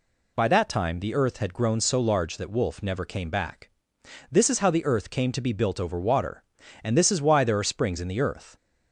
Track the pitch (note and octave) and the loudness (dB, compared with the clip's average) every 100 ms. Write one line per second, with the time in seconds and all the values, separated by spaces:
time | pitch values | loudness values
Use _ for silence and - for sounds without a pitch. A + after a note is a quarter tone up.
0 | _ _ _ - A#2 F#3+ A3 - E2+ F2 | _ _ _ -2 2 2 2 -2 -2 -2
1 | G2+ A#2 B2+ - G2 F2+ A#2 A2 - B2+ | -2 0 -2 -2 -6 0 0 0 0 0
2 | A2+ G2+ E2 - F#2+ A2 F#2+ - G2+ F#2 | 2 2 0 -6 -4 -2 -2 -2 -6 -4
3 | E2+ G#2 E2 G2 D#2+ - - _ _ _ | -6 -6 -4 -4 -4 -10 -20 _ _ _
4 | - - - D#3 A#3+ B3 G3 E3 D3 A2+ | -20 -20 0 2 2 2 2 2 2 0
5 | - - B2+ B2 B2 G#2 G#2+ F2+ F2 F2 | 0 -2 -2 -2 -4 0 -2 0 -4 -2
6 | F#2+ C3 D#2+ - _ _ - - G#2+ B2 | 0 0 0 -8 _ _ -20 -10 0 2
7 | F3+ F3+ C#3+ D3+ A#2 G#2 - - A2+ E2+ | 2 2 4 4 4 2 -2 -2 -2 -2
8 | F2 G2 C3 - - - _ _ _ | -4 -2 -2 -4 -16 -20 _ _ _